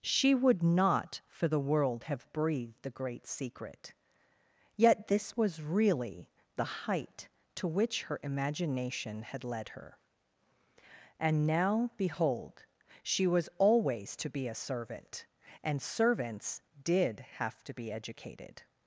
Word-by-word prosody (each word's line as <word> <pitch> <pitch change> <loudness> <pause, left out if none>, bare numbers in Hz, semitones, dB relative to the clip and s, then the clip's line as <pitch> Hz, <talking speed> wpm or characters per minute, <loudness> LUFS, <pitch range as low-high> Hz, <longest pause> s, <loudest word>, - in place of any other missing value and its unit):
She 270 0 +5
would 250 -8 +5
not 175 +2 +3
for 165 - -1
the 155 -1 +1
world 140 -4 +1
have 145 -5 -6
breathed 150 -7 -2
the 135 - -6
great 130 -1 -7
secret, 130 -4 -8 0.8
yet 225 -1 +6
this 205 +3 0
was 200 -9 +1
really 155 - +1 0.3
the - - -4
height - - -4 0.3
to 180 - -2
which 220 +7 +1
her - - -5
imagination 135 -6 -3
had 135 +1 -9
led 115 -3 -6
her. - - -15 1.2
And 155 -1 +3
now, 200 +9 +2
behold, 160 - -1 0.4
she 190 -1 +2
was 175 -2 +2
always 195 - +4
to 150 - -4
be 135 -3 -4
a 115 - -5
servant, 120 -2 -7 0.4
and 145 -3 -1
servants 215 - 0 0.2
did 170 - +2
have - - -4
to - - -10
be 115 -3 -8
educated 110 +1 -11
155 Hz, 130 wpm, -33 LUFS, 125-190 Hz, 1.2 s, yet